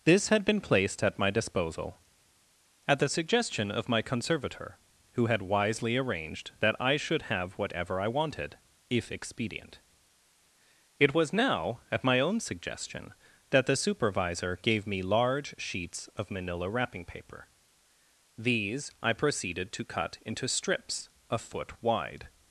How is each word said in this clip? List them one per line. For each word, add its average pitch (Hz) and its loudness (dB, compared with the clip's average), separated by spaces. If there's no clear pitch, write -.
This 180 6
had 214 4
been 208 4
placed 98 4
at 101 2
my 98 4
disposal 95 -2
at 143 6
the 143 2
suggestion 165 0
of 110 -2
my 113 4
conservator, 120 -4
who 117 2
had 110 2
wisely 104 0
arranged 101 -4
that 107 4
I 131 2
should 151 -2
have 92 -2
whatever 92 -2
I 101 2
wanted, 135 -4
if 120 0
expedient. - -8
It 139 6
was 160 2
now 120 0
at 113 0
my 127 4
own 180 0
suggestion - -8
that 131 6
the 139 4
supervisor 107 0
gave 107 2
me 95 -2
large 123 2
sheets - -8
of - -8
manila 90 -4
wrapping 110 -4
paper. - -16
These 113 -2
I 113 2
proceeded 95 -2
to 120 -6
cut - -4
into 117 -6
strips - -4
a 120 0
foot - -8
wide. 107 -2